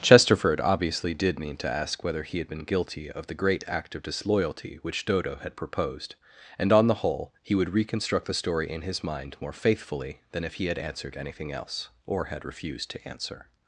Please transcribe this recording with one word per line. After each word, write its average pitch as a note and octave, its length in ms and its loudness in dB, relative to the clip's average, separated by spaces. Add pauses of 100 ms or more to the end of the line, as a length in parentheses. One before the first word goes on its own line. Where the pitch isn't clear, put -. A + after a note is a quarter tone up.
Chesterford - 580 8
obviously F2+ 540 0
did F2+ 260 0
mean D2 180 -8
to D#2+ 120 -4
ask D2+ 340 -4
whether D#2+ 200 -2
he E2+ 160 -4
had D#2+ 100 -6
been D#2 140 -8
guilty D#2 480 -2
of - 160 -10
the - 80 -6
great F#2+ 320 2
act E2+ 260 -6
of - 80 -8
disloyalty E2+ 800 -2
which - 240 -6
Dodo E2 380 0
had - 120 -8
proposed, D2+ 600 -4 (420)
and G2 160 4
on A2 140 8
the A2 180 2
whole D2 280 -2 (100)
he - 100 0
would F#2 160 4
reconstruct G#2+ 560 0
the G2 80 -4
story E2 360 -2
in D#2+ 120 -6
his F2+ 220 -6
mind C#2 360 -6
more D2 140 -8
faithfully C#2 680 0 (100)
than E2+ 120 -6
if D#2+ 120 -8
he F#2+ 100 -4
had E2+ 140 -2
answered C#2+ 400 -8
anything C#2+ 340 -8
else, - 380 -8 (180)
or F#2 180 -2
had - 200 -8
refused - 460 -8
to - 180 -12
answer. - 400 -12 (180)